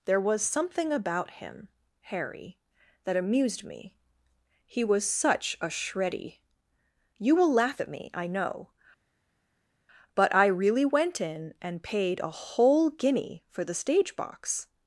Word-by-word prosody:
There 190 Hz, +1 st, +3 dB
was 215 Hz, +2 st, +1 dB
something 325 Hz, +4 st, 0 dB
about 180 Hz, -11 st, -2 dB
him, -, -, -16 dB, 0.3 s
Harry, -, -, -8 dB, 0.5 s
that 185 Hz, -1 st, -1 dB
amused 225 Hz, +5 st, 0 dB
me. -, -, -16 dB, 0.7 s
He 240 Hz, -, -3 dB
was 205 Hz, -2 st, +2 dB
such 290 Hz, +9 st, +1 dB
a 165 Hz, -, -1 dB
shreddy. 180 Hz, +3 st, -4 dB, 0.8 s
You 250 Hz, +8 st, +4 dB
will 345 Hz, -4 st, +5 dB
laugh 245 Hz, +4 st, +2 dB
at -, -, -5 dB
me, -, -, -11 dB
I 175 Hz, -1 st, -5 dB
know, 190 Hz, +2 st, -5 dB, 1.4 s
but 195 Hz, 0 st, +4 dB
I 195 Hz, +1 st, +9 dB
really 200 Hz, +8 st, +3 dB
went 295 Hz, +4 st, +2 dB
in 160 Hz, -3 st, -7 dB
and 175 Hz, -1 st, -8 dB
paid 190 Hz, -4 st, -2 dB
a -, -, -4 dB
whole 275 Hz, -, +4 dB
guinea 250 Hz, -, -1 dB
for 175 Hz, -, -6 dB
the 175 Hz, -, -6 dB
stage 355 Hz, -, +1 dB
box. -, -, -5 dB
210 Hz, 140 wpm, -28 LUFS, 185-280 Hz, 1.4 s, I